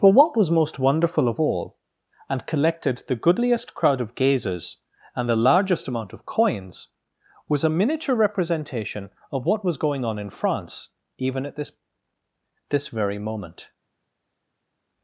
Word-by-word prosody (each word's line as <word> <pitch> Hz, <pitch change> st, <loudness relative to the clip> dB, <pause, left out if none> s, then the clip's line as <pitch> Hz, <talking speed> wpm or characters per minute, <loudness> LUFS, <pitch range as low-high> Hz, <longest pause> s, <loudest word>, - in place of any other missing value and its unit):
But 195 Hz, -1 st, +9 dB
what 290 Hz, +2 st, +7 dB
was 210 Hz, -7 st, +4 dB
most 160 Hz, -3 st, +2 dB
wonderful 145 Hz, +2 st, +3 dB
of 115 Hz, -, -1 dB
all 155 Hz, -, -1 dB, 0.5 s
and 135 Hz, -2 st, -4 dB
collected 155 Hz, -4 st, 0 dB
the 130 Hz, -, 0 dB
goodliest 235 Hz, -, +2 dB
crowd 135 Hz, -3 st, +3 dB
of 120 Hz, 0 st, -6 dB
gazers 125 Hz, -10 st, 0 dB, 0.4 s
and 120 Hz, -1 st, -2 dB
the 115 Hz, -, +4 dB
largest 160 Hz, -, +3 dB
amount 115 Hz, -6 st, -4 dB
of -, -, -14 dB
coins, 130 Hz, -, -1 dB, 0.6 s
was 150 Hz, +1 st, +2 dB
a -, -, +4 dB
miniature 260 Hz, -, +1 dB
representation 165 Hz, -, -1 dB, 0.2 s
of 135 Hz, -3 st, -4 dB
what 210 Hz, -2 st, +1 dB
was 175 Hz, -3 st, +1 dB
going 140 Hz, -3 st, -1 dB
on 110 Hz, -2 st, -2 dB
in 105 Hz, -1 st, -6 dB
France -, -, -3 dB, 0.3 s
even 130 Hz, +1 st, -2 dB
at 145 Hz, -, -10 dB
this 150 Hz, -, -6 dB, 1.0 s
this 145 Hz, 0 st, +1 dB
very 105 Hz, -2 st, -2 dB
moment. 105 Hz, -5 st, -8 dB
140 Hz, 150 wpm, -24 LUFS, 120-170 Hz, 1.0 s, But